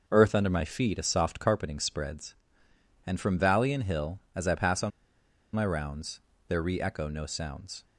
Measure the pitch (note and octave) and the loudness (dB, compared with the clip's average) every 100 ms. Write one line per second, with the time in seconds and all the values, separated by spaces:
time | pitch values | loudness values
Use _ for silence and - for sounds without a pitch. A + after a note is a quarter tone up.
0 | _ G#2+ G#2+ G#2 G2 F2 D#2+ - B2 F2 | _ 8 8 6 2 0 -2 -2 -2 0
1 | - F#2 E2 - - G#2+ - D2 - - | -2 0 0 0 0 0 -2 -6 -6 -6
2 | C#2+ D#2 - _ _ _ _ _ _ _ | -6 -8 -16 _ _ _ _ _ _ _
3 | - F2+ G#2 F2+ F#2+ G2+ C3+ C#3 G2 D#2+ | -6 -2 0 4 4 4 2 -2 -2 -2
4 | D2+ F#2+ _ F2+ F2 E2 F#2 F#2 G#2+ - | -2 -8 _ -4 -2 2 2 0 -4 -8
5 | _ _ _ _ _ G#2+ G#2 D#2 D2 D2 | _ _ _ _ _ -4 -2 -2 -4 -8
6 | D#2+ - _ _ _ F2 E2+ F#2 F2+ - | -10 -14 _ _ _ -2 0 -2 -4 -4
7 | D2+ D2+ D2+ - D#2 C#2 G2 - _ | -6 -6 -8 -6 -8 -10 -14 -18 _